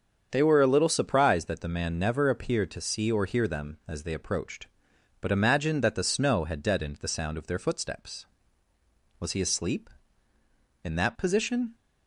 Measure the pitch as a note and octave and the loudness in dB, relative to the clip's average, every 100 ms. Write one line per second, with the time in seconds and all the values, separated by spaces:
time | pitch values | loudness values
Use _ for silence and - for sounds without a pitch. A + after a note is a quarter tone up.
0 | _ _ _ B2+ D#3 D3+ C3+ C#3 D#3+ - | _ _ _ 2 6 6 6 6 4 0
1 | - C3+ C#3 F2+ - E2 E2+ E2+ E2+ E2+ | 2 4 4 4 0 -6 -4 -2 -2 0
2 | G2+ B2 C#3+ B2 - A#2 F2+ - - - | 0 2 0 0 -2 -2 -2 -6 -6 -2
3 | A2 A2 F#2+ A#2+ G#2+ D2+ D2 D#2 - D#2 | 0 0 0 0 0 -2 -6 -12 -10 -8
4 | E2 D#2 - F2+ - - - _ _ _ | -6 -6 -4 -4 -4 -14 -18 _ _ _
5 | _ _ G2+ G2 A2 C#3+ D3+ D#3 A2+ - | _ _ -2 2 4 2 0 0 0 0
6 | F2+ - C#3 G#2 D#2 D2+ G#2 F#2 D2+ C#2+ | -4 0 2 0 -2 -4 0 0 -2 -8
7 | - - D#2 D#2 - F2+ - E3 - - | -8 -4 -4 -6 -6 -4 -4 -4 -8 -10
8 | - - - _ _ _ _ _ _ _ | -12 -18 -18 _ _ _ _ _ _ _
9 | _ _ - G2 F2+ - F2 D#3+ - - | _ _ -4 -2 -2 -2 -2 -4 -8 -20
10 | _ _ _ _ _ _ _ _ - E2 | _ _ _ _ _ _ _ _ -6 -2
11 | F#2 - F3+ G3+ - B3 A#3 - _ _ | -2 -2 0 0 0 -4 -4 -8 _ _